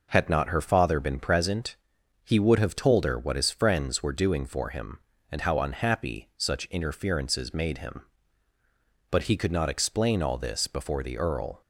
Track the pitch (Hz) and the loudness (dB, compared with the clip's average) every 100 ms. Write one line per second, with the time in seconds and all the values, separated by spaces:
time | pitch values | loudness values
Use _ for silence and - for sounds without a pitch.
0 | _ 98 82 78 73 80 - 95 87 78 | _ 2 4 0 2 -2 2 4 4 2
1 | 71 67 - 87 85 104 - - _ _ | 0 -4 0 0 2 -4 -8 -16 _ _
2 | _ _ - 110 104 113 101 - 139 110 | _ _ 0 2 6 4 4 2 2 4
3 | 76 60 69 67 - - 113 85 67 - | 2 -2 -2 -2 -2 2 2 2 0 -4
4 | 73 67 95 78 67 67 57 71 52 - | -4 0 0 0 -2 -6 -6 -8 -10 -14
5 | _ _ _ 78 92 73 69 67 117 113 | _ _ _ -4 0 0 0 -2 -2 0
6 | 67 53 - _ - 67 - 90 78 - | -4 -8 -14 _ -4 -4 -4 -4 -4 -4
7 | 98 80 67 - 62 80 82 73 62 - | -2 -2 -2 -4 -4 -2 -2 -4 -10 -14
8 | _ _ _ _ _ _ _ _ _ _ | _ _ _ _ _ _ _ _ _ _
9 | _ 87 - - 90 85 76 69 - 107 | _ 0 2 0 2 0 0 0 -2 0
10 | 113 104 73 64 62 55 - - - 71 | 2 2 0 -2 -4 -4 -4 -4 -4 -4
11 | 65 62 82 67 50 - | -4 -2 -2 -2 -6 -10